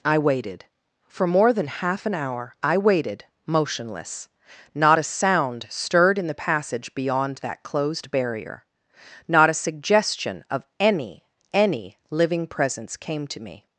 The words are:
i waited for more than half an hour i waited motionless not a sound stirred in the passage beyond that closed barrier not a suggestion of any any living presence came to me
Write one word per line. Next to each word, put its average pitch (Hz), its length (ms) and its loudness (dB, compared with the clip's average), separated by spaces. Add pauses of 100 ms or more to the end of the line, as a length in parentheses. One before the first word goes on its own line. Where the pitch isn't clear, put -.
i 156 140 4
waited 131 480 -2 (420)
for - 200 -2
more 196 260 6
than 196 140 -2
half 185 400 -4
an 208 80 -2
hour 123 480 -6
i 151 120 2
waited 180 500 2 (200)
motionless 117 840 -4 (440)
not 156 260 6
a 151 60 -2
sound 147 640 -2
stirred 180 500 2
in 180 80 -4
the 156 80 -4
passage 147 600 -4
beyond 135 440 -2
that - 260 -10
closed 151 460 -4
barrier 120 540 -4 (640)
not 156 220 6
a - 140 -4
suggestion 156 840 -2
of 135 160 -4 (140)
any 156 440 0 (280)
any 160 460 0 (140)
living 165 340 0
presence 131 500 -4
came 151 300 -8
to - 140 -12
me 101 260 -16 (120)